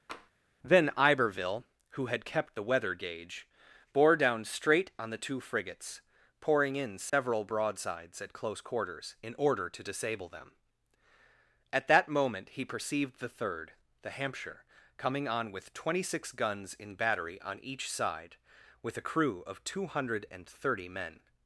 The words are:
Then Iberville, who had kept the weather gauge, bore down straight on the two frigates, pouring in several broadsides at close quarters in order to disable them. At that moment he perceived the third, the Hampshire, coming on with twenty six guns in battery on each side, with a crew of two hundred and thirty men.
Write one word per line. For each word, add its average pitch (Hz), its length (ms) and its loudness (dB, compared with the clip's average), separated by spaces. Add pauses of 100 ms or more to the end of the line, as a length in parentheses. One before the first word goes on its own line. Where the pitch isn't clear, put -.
(640)
Then 151 320 8
Iberville, 113 680 4 (260)
who 135 160 -4
had 117 200 -2
kept - 300 -2
the 104 80 -6
weather 110 300 2
gauge, 87 540 -10 (460)
bore 156 220 8
down 120 280 2
straight 160 540 2
on 113 120 -6
the 110 80 -4
two 131 220 -6
frigates, - 640 -6 (380)
pouring 143 360 4
in 117 220 -4
several 120 460 0
broadsides 98 760 -2
at - 120 -12
close 107 280 -4
quarters 92 600 -4
in 113 140 -10
order 120 340 2
to - 140 -14
disable 101 440 -4
them. 82 260 -16 (1200)
At 135 140 0
that 175 200 8
moment 135 420 0
he 131 160 -6
perceived 135 540 -4
the 120 100 -6
third, 85 440 -6 (280)
the 104 80 -10
Hampshire, 131 540 -8 (340)
coming 139 300 -2
on 113 240 -2
with - 220 -12
twenty 175 280 -2
six - 300 -6
guns 101 440 -2
in 104 200 -12
battery 95 460 0
on 98 180 -8
each - 300 -8
side, 85 460 -4 (460)
with 120 160 -4
a 117 40 -6
crew 123 400 0
of - 220 -12
two 190 240 -4
hundred 117 420 -2
and 90 180 -16
thirty 98 400 -4
men. 90 340 -8 (240)